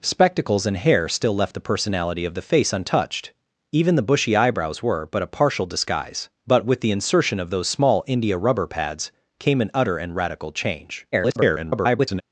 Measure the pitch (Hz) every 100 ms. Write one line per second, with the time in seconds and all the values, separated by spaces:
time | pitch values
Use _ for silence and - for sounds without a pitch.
0 | - - 185 180 - 101 104 95 160 110
1 | 80 - 120 101 98 101 - 104 104 95
2 | 85 87 85 90 - 160 107 98 92 151
3 | 82 - - _ _ _ _ 151 170 165
4 | 107 143 - 104 123 110 78 78 117 85
5 | 78 104 87 - 143 - 90 85 - 80
6 | - - - _ - 127 110 127 110 101
7 | - 180 - 104 87 95 87 - 139 101
8 | - 123 113 90 117 123 82 82 76 78
9 | - _ _ _ 147 135 104 135 117 85
10 | 87 87 87 80 78 - 110 78 - -
11 | _ 104 113 - 120 80 82 90 107 117
12 | 135 95 _